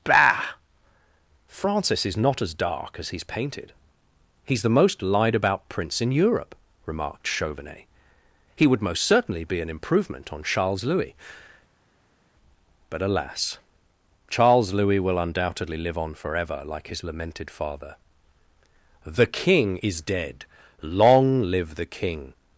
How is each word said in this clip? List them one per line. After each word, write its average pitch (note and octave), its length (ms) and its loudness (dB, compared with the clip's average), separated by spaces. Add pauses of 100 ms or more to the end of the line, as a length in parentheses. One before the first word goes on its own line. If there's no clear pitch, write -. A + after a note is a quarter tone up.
"Bah! C#3 380 6 (1040)
Francis G3 580 -2
is G2+ 120 -2
not B2+ 240 2
as E2 140 -6
dark - 440 -6
as - 100 -10
he's F2+ 140 -10
painted. - 500 -8 (720)
He's B2+ 180 -2
the A#2 60 2
most D3+ 340 4
lied G#2 320 2
about G2 340 0
prince - 320 -6
in A#2+ 100 0
Europe," E3+ 440 0 (300)
remarked D2+ 420 -8
Chauvenet. D2+ 580 -6 (720)
"He D#3 100 4
would B2+ 160 4
most F2 220 -2
certainly F#3+ 400 0
be E2+ 180 -4
an E2 80 -6
improvement D#2+ 640 -4
on D#2 100 -12
Charles F#2+ 400 -2
Louis. D#3 320 -4 (1700)
But D#2+ 140 -6
alas! F#2 560 -2 (680)
Charles A#2+ 440 4
Louis G2+ 280 2
will F#2 180 0
undoubtedly F2 580 -4
live E2 220 -4
on D#2+ 160 -6
forever, D2+ 500 -6
like D2+ 220 -10
his - 160 -10
lamented E2 480 -10
father. C#2+ 460 -10 (1040)
The A2+ 240 4
King A2+ 520 2
is F2 260 -4
dead: F2 420 -6 (380)
long B2 680 6
live E2+ 260 0
the E2+ 100 -4
King!" D2+ 480 -8 (240)